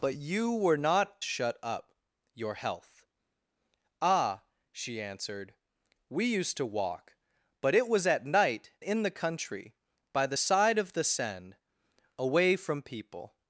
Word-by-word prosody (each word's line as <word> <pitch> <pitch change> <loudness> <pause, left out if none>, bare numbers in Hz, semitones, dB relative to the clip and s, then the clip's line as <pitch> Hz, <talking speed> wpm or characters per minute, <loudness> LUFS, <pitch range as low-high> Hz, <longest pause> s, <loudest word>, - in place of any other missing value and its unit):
"But 135 -1 0
you 195 +11 -1
were 180 -8 +4
not 195 +7 +2
shut 120 -2 -2
up? - - -7 0.4
Your 110 -2 -6
health...?" - - -8 1.0
"Ah," - - +3 0.3
she 115 -2 -7
answered, 100 -1 -8 0.6
"we 215 - 0
used 200 -8 0
to - - -1
walk, 105 -4 -5 0.5
but 135 - +3
it 245 - +5
was 210 -5 +2
at 135 - +3
night 180 - +3
in 215 +2 -1
the 200 - +1
country, 165 -3 -6 0.4
by 135 -1 +3
the 140 0 -3
side 205 +9 +5
of 195 -3 0
the 165 - 0
Seine, 95 -9 -1 0.6
away 170 +9 +4
from 160 -6 -4
people." 115 -6 -13
155 Hz, 140 wpm, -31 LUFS, 120-195 Hz, 1.0 s, it